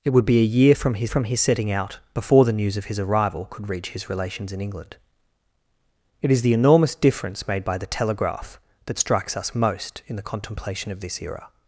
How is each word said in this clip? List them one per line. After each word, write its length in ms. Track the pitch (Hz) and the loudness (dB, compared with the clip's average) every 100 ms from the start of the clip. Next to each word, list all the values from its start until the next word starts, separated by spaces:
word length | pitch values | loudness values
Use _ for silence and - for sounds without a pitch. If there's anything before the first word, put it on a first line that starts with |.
It 60 | 143 | 4
would 160 | 127 | 4
be 140 | 104 117 | 6 4
a 140 | 113 | 4
year 200 | 120 135 | 6 6
from 220 | 139 135 | 6 2
his 160 | 104 | -2
from 200 | 113 143 | -2 -2
his 160 | 110 123 | -2 -2
setting 320 | - 113 104 | 0 0 0
out 280 | 98 95 - _ | -4 -4 -12 _
before 320 | - - 135 | -8 6 8
the 80 | 120 | 8
news 240 | 107 104 98 | 2 -2 -2
of 80 | |
his 140 | - 101 | -6 -6
arrival 460 | 98 107 104 82 | 0 0 0 -4
could 240 | 95 - 101 | -10 -12 -8
reach 220 | 90 87 | -8 -8
his 200 | 92 - | -12 -8
relations 420 | 95 92 - 98 | -6 -6 -8 -10
in 80 | 98 | -8
England. 360 | 101 95 - - _ _ _ _ _ _ _ _ _ _ _ _ | -8 -8 -14 -20 _ _ _ _ _ _ _ _ _ _ _ _
It 100 | 127 | 0
is 120 | 131 | 2
the 100 | 120 | 4
enormous 400 | 113 135 165 160 | 4 6 6 4
difference 540 | - 139 - 92 98 - | 2 2 2 -10 -10 -6
made 180 | 98 | -4
by 140 | 95 90 | -4 -6
the 80 | 92 | -6
telegraph 720 | - 110 104 90 - - - _ _ | -4 -2 0 -4 -4 -14 -18 _ _
that 140 | - 123 | -10 -6
strikes 360 | - 101 - | 0 -2 -2
us 200 | 104 - | -8 -6
most 480 | 120 113 87 - - - | 0 0 -2 -10 -14 -10
in 100 | 104 | -10
the 60 | |
contemplation 680 | - 110 104 104 - 92 - | -6 -8 -8 -8 -8 -8 -8
of 100 | 95 | -8
this 180 | 92 - | -10 -8
era. 280 | 85 - - _ | -10 -10 -14 _